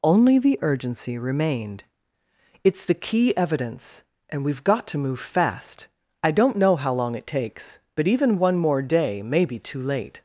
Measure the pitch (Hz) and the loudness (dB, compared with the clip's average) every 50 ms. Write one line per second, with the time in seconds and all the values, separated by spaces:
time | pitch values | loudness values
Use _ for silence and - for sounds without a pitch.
0 | - 160 170 214 240 254 262 262 247 277 269 - - 156 139 127 - 123 120 - | 4 6 6 6 6 6 6 6 4 2 0 2 0 -2 -2 -2 -4 -6 -8 -6
1 | - 127 120 120 120 127 135 143 156 160 139 120 107 104 101 101 - _ _ _ | -8 -8 -8 -6 -4 -4 -2 0 0 -2 -2 -4 -6 -8 -10 -12 -16 _ _ _
2 | _ _ _ _ _ _ _ _ _ _ _ _ _ 190 190 - - - 170 - | _ _ _ _ _ _ _ _ _ _ _ _ _ 2 2 2 -2 -2 -2 -2
3 | - - - 226 240 247 - - 180 151 156 131 123 117 113 - - - - - | -2 -4 0 2 2 2 2 0 0 0 0 -4 -4 -6 -8 -12 -16 -18 -20 -20
4 | _ _ _ _ _ _ - 143 139 147 143 131 _ - 214 240 - - - 147 | _ _ _ _ _ _ -8 -4 -2 -4 -4 0 _ 2 2 2 0 -6 -4 -4
5 | 139 135 131 123 - - - 180 170 127 95 - - - - - - _ _ _ | -2 -2 -4 -6 -10 -2 0 2 2 2 0 -6 -14 -18 -18 -18 -20 _ _ _
6 | _ _ _ _ - 160 156 208 233 277 - 202 190 190 180 143 139 139 127 127 | _ _ _ _ -2 2 4 4 2 2 2 2 4 4 4 2 0 -4 -2 -2
7 | 123 120 120 117 - - 156 139 123 107 _ - - - - _ _ _ _ - | -2 -2 -4 -8 -8 -4 -4 -4 -4 -4 _ -14 -18 -18 -18 _ _ _ _ -2
8 | 151 180 233 254 285 247 214 175 185 180 185 175 165 156 143 135 139 123 156 165 | 0 2 2 2 2 2 2 2 2 2 2 2 2 2 0 0 0 0 0 0
9 | 156 117 101 101 101 113 139 170 185 131 123 110 - - - 135 127 135 139 131 | 2 0 -4 -6 -6 -2 0 0 0 0 -4 -10 -10 -10 -10 -8 -6 -4 -4 -4
10 | 101 - - - | -6 -8 -12 -20